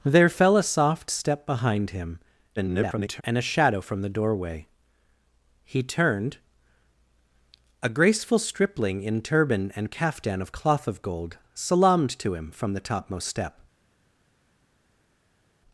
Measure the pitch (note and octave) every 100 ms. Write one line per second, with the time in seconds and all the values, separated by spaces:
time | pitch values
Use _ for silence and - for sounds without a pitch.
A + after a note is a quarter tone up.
0 | C#3+ E3 F3 - F#3 G#3 - - D3 D#3+
1 | - - - C#3+ - B2+ A#2+ G#2 G2+ F#2
2 | E2+ E2+ _ _ _ - F#2+ F2+ G2+ -
3 | G2+ - - A#2+ B2 - C#3+ G2+ - G2
4 | G2+ G2+ G#2+ G#2 F2 D#2+ D#2+ _ _ _
5 | _ _ _ _ _ _ _ C3 B2+ -
6 | E3 G2+ A#2+ - _ _ _ _ _ _
7 | _ _ _ _ _ - _ _ B2 A2+
8 | F3+ G#3+ - A3+ A3+ - G3 - G#2 F#2+
9 | G#2 A2 - D#3 D3 G#2 G2 G#2 G#2+ -
10 | E3 - A2 F#2+ F#2 - D#3 D3 - F#2+
11 | G2+ E2+ E2+ - _ - - F3+ F#3 F3+
12 | C3 - G#2+ E2+ D#2+ - A2 G2 - G#2
13 | - F#2 - - F2 _ - _ _ _
14 | _ _ _ _ _ _ _ _ _ _
15 | _ _ _ _ _ _ _